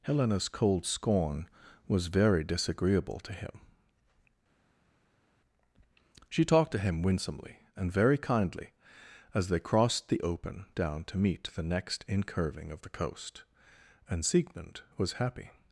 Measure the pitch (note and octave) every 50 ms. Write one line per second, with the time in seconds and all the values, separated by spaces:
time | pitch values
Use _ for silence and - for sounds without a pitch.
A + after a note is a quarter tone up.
0 | _ - D3 D3 C3 A2+ G#2 F#2 - - - - A#2+ G2+ F#2+ F2 - - - -
1 | - A#2+ G#2 F#2+ E2 D2+ D2 D2 E2 - _ - - - - _ _ - G#2 F#2
2 | F2 E2+ F2+ F#2+ G#2 A2 G2 D#2+ D#2 E2+ F2 - - - E2 - F2+ F#2 G2 F2+
3 | - - G#1 - - - G2+ - - - - - - - _ _ _ _ _ _
4 | _ _ _ _ _ _ _ _ _ _ _ _ _ _ _ _ _ _ _ _
5 | _ _ _ _ _ _ _ _ _ _ _ _ _ _ _ _ - _ _ _
6 | _ _ _ - - _ - - E3 - D#3+ D#3+ D#3+ - - G2+ F#2+ G2 E2+ E2
7 | E2+ F#2+ F#2+ F2 - - D2+ C2 - - - _ _ _ _ - F#2+ F2 F2+ G2
8 | G#2+ B2+ C#3+ C#3+ - - B2+ A2 G2+ E2+ - - D#2+ - _ _ _ - - -
9 | - - - - - _ - A2 F2+ F#2 F2 E2 - - - A2 A#2 A#2+ - -
10 | - - - - - E2+ E2+ - - - - - G2 _ _ - F2+ D2+ D2+ D#2
11 | E2 - - F#2 G2+ G2+ D#2+ - - - - - D#2+ E2 F2 F2+ - - - -
12 | - - F#2+ G2 G2+ - - F#2 E2+ D2+ C#2+ D#2 - D#2 D#2 - - - - -
13 | F2+ B1+ - - - - _ - - _ _ _ _ - - - - - _ _
14 | _ - F#2 E2+ E2+ - - F3 D#3+ - - - D#2+ D#2+ - - - _ _ -
15 | G2 E2+ - - B2 B2 - - - - - _ _ _